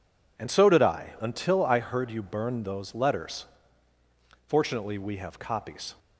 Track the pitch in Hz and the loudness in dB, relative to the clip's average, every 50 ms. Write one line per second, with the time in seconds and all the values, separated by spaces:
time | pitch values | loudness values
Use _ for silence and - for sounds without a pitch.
0 | _ _ _ _ _ _ _ - 110 - - - 202 208 175 151 123 95 82 85 | _ _ _ _ _ _ _ -14 -10 0 6 6 8 8 8 8 6 6 4 0
1 | - - - - 113 113 113 - - 175 190 190 170 127 123 123 120 - 123 127 | -10 -14 -10 -8 -8 -6 -6 -4 0 0 2 2 4 2 2 0 0 -2 -4 -4
2 | 127 117 110 113 104 90 - 107 113 123 127 117 107 98 98 98 98 - - 113 | -4 -4 -6 -8 -8 -6 -6 -4 -4 -4 -4 -4 -6 -6 -6 -6 -8 -10 -6 0
3 | 127 143 120 87 80 - - - - _ _ _ _ _ _ _ _ _ _ _ | 0 0 0 -2 -6 -10 -12 -14 -14 _ _ _ _ _ _ _ _ _ _ _
4 | _ _ _ _ _ _ - _ _ _ - 151 151 - 135 113 98 104 104 101 | _ _ _ _ _ _ -20 _ _ _ 0 0 0 0 -4 -6 -6 -6 -8 -6
5 | 95 104 101 95 95 92 - - - - 117 107 - - 76 - - - - _ | -6 -8 -8 -8 -10 -12 -12 -14 -8 -6 -6 -6 -6 -10 -14 -14 -16 -16 -16 _
6 | _ _ _ | _ _ _